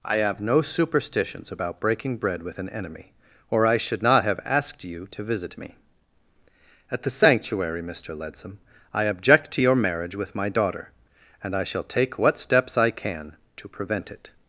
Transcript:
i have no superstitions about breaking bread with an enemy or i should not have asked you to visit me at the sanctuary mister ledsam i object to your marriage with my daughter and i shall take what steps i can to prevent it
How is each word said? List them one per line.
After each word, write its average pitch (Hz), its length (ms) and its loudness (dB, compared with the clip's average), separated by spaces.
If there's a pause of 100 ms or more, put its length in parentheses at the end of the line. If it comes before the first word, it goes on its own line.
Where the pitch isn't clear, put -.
i 107 140 0
have 104 240 0
no 120 200 4
superstitions - 880 -2
about 87 280 -6
breaking 113 380 -2
bread 90 240 -2
with 87 160 -10
an 95 120 -8
enemy 104 440 -10 (360)
or 113 160 6
i 113 120 4
should 107 240 -2
not 117 220 6
have 101 200 0
asked - 400 -2
you 87 280 -10
to - 120 -10
visit 104 340 -4
me - 200 -14 (1120)
at - 140 -6
the 139 60 -2
sanctuary 98 720 2
mister 85 340 -10
ledsam 80 420 -10 (360)
i 107 100 0
object 107 480 4
to - 100 -2
your 127 160 4
marriage 87 400 -2
with 98 180 -6
my 98 140 -4
daughter 98 440 -2 (520)
and 98 100 -4
i 95 100 0
shall 87 200 -4
take 127 340 -2
what 123 200 2
steps - 380 2
i 117 140 4
can 80 460 -8 (220)
to - 100 -16
prevent 101 420 -6
it - 220 -18 (160)